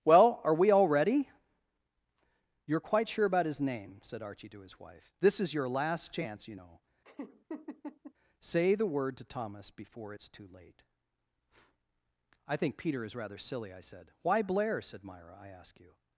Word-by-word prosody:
"Well, 180 +10 +8
are 155 - +3
we 185 +6 +5
all 195 -1 +7
ready?" 205 - +2 1.4
"You're 155 +1 0
quite 215 +7 0
sure 215 -1 +1
about 185 -3 +2
his 150 -2 -5
name?" 110 -8 -5
said 110 - -12
Archie 105 +1 -13
to 105 -1 -19
his 95 - -20
wife. - - -22
"This 200 +3 +4
is 185 -6 -2
your 145 -4 -2
last 160 +6 -3
chance, 105 - -8
you 110 - -14
know. 90 -4 -20 1.6
Say 180 +4 +1
the 220 0 0
word 135 -7 -3
to - - -16
Thomas 100 -2 -11
before 105 0 -15
it's 105 - -13
too 105 - -20
late." 90 -1 -26 1.6
"I - - -2
think - - -3
Peter 135 -9 -4
is 110 +3 -12
rather 100 -3 -10
silly," 115 -8 -8
I 95 - -18
said. - - -15
"Why 220 - +2
Blair?" 210 +2 -1
said 105 -4 -12
Myra. 90 -2 -18
"I 100 -1 -19
ask 90 -2 -20
you." - - -29
135 Hz, 175 wpm, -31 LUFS, -, 1.6 s, Well